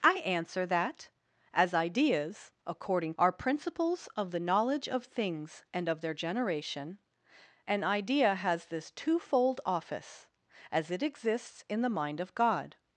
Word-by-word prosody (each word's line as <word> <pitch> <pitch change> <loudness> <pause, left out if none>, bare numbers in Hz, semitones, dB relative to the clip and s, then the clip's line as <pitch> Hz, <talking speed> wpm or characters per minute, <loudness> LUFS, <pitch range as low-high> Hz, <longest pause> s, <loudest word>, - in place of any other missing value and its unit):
I 315 +3 +10
answer 180 +1 0
that, 180 - 0 0.4
As 180 0 +5
ideas, 170 - +2
according 170 -1 -2
are 180 +1 +7
principles 330 - -1
of 205 -4 -2
the 175 -1 -2
knowledge 220 +11 +2
of 255 -1 -2
things 175 -11 -5
and 180 -1 -2
of 160 -1 0
their 160 -1 -3
generation, 165 - -3 0.7
an 205 0 +1
idea 205 +3 +4
has 175 -3 0
this 160 -1 -7
twofold 265 -5 +2
office, 175 -3 -4 0.4
as 160 +2 0
it 180 - -3
exists 245 -6 -2
in 210 +2 -1
the 250 - +2
mind 150 -7 -2
of 185 - -6
God. 235 -1 +2
185 Hz, 145 wpm, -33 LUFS, 170-250 Hz, 0.7 s, I